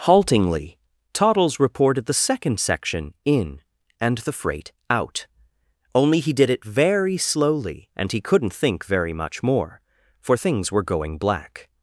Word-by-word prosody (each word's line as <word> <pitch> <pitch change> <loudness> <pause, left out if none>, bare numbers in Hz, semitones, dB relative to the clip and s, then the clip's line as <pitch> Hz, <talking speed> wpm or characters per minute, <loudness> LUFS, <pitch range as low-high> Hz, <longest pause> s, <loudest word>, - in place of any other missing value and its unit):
Haltingly, 105 - +4 0.3
Toddles 195 - +3
reported 135 -2 +2
the 145 - 0
second 160 - +1
section 75 -3 -2
"in" 100 - 0 0.4
and 120 +2 0
the 115 - -5
freight - - -6 0.2
"out" - - -2 0.7
only 150 +6 +4
he 155 - -1
did 140 -2 +4
it 125 - -1
very 185 - +2
slowly, 150 - -1
and 95 0 -3
he 115 - -2
couldn't 195 - +1
think 125 - -1
very 90 -4 -1
much 80 -1 -7
more, - - -1 0.4
for - - +2
things 95 -1 -1
were 105 +1 +2
going 80 -3 -4
black. - - -4
125 Hz, 145 wpm, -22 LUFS, 95-155 Hz, 0.7 s, Haltingly